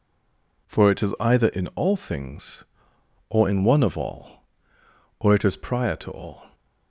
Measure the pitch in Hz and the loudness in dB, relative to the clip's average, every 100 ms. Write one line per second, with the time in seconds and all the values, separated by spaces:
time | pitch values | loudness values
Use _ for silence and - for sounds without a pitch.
0 | _ _ _ _ _ _ _ - 104 101 | _ _ _ _ _ _ _ 2 4 4
1 | 101 101 113 123 117 - 90 - 165 202 | -2 -2 2 2 2 0 -6 -2 -2 -2
2 | - 73 65 71 - - - _ _ _ | -4 -8 -6 -10 -12 -12 -16 _ _ _
3 | _ _ _ 110 92 98 101 147 110 85 | _ _ _ 0 2 2 2 4 2 -2
4 | 58 50 - - _ _ _ _ _ _ | -8 -8 -18 -20 _ _ _ _ _ _
5 | _ _ 104 104 101 - - 123 120 80 | _ _ 2 4 2 -2 -6 -4 -2 -4
6 | - - 85 76 - _ _ _ _ | -10 -12 -14 -16 -20 _ _ _ _